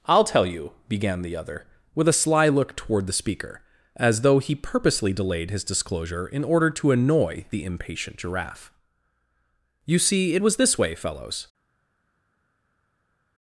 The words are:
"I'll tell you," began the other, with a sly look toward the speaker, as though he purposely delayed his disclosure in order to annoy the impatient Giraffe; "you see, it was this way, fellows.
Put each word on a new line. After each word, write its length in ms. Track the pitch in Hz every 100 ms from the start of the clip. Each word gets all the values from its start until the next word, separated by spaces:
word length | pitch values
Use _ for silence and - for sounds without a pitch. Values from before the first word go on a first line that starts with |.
"I'll 180 | - 185
tell 220 | 214 135
you," 280 | 92 82 73 - -
began 320 | 107 101 90
the 140 | 87
other, 320 | 82 80 76 - _ _
with 140 | - 160
a 60 |
sly 340 | 151 156 156 156
look 280 | 139 127
toward 300 | - - 104
the 80 | 95
speaker, 480 | - - 92 - - _ _ _
as 260 | - 120 110
though 180 | 139 139
he 160 | -
purposely 580 | 143 - 254 139 - 101
delayed 380 | 95 92 85 85
his 120 | 101
disclosure 640 | - 95 - 87 85 85 92
in 160 | 139
order 280 | 147 165 160
to 200 | 160 147
annoy 540 | 123 131 156 87 - -
the 120 | 107
impatient 540 | 92 87 - 82 - -
Giraffe; 540 | 87 90 78 - - _ _ _ _ _ _ _ _ _ _ _
"you 140 | - 175
see, 340 | - 196 185
it 100 | 170
was 160 | 208 214
this 220 | 262 -
way, 160 | 87
fellows. 540 | 82 85 71 55 - - _ _ _ _ _ _ _ _ _ _ _ _ _ _ _ _ _ _ _